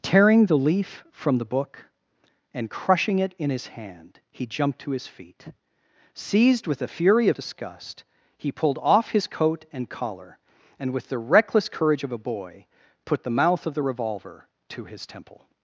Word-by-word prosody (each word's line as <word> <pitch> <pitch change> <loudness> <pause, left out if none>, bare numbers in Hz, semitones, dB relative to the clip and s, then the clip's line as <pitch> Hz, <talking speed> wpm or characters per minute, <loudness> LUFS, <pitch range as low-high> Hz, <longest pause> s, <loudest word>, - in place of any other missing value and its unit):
Tearing 215 +3 +7
the 160 -5 +4
leaf 165 +8 -1
from 150 - 0
the 120 - -4
book, 130 +5 -5 0.7
and 115 -2 -6
crushing 190 - +1
it 190 -1 -2
in 150 -5 -3
his 130 -2 -4
hand, 95 -7 -16
he 125 - -7
jumped 140 +3 -2
to 140 - -7
his 130 -1 -5
feet. 90 -1 -19 0.6
Seized 235 +1 +3
with 145 -4 -3
a - - -3
fury 205 +7 +4
of - - 0
disgust, - - -11 0.3
he 145 - -4
pulled 145 -4 -1
off 220 +2 +4
his 210 -3 +1
coat 160 0 -1
and 125 -4 -7
collar, 95 -7 -9 0.4
and 130 -2 -4
with 130 -2 -6
the 130 - -4
reckless 210 - +4
courage 155 -3 0
of 135 - -6
a 120 - -5
boy 105 -6 -9 0.4
put - - -2
the 125 - -5
mouth 170 +10 +2
of 160 - -4
the 150 - -2
revolver 115 -7 -6 0.2
to - - -11
his - - -13
temple. - - -19
140 Hz, 180 wpm, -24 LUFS, 120-185 Hz, 0.7 s, Tearing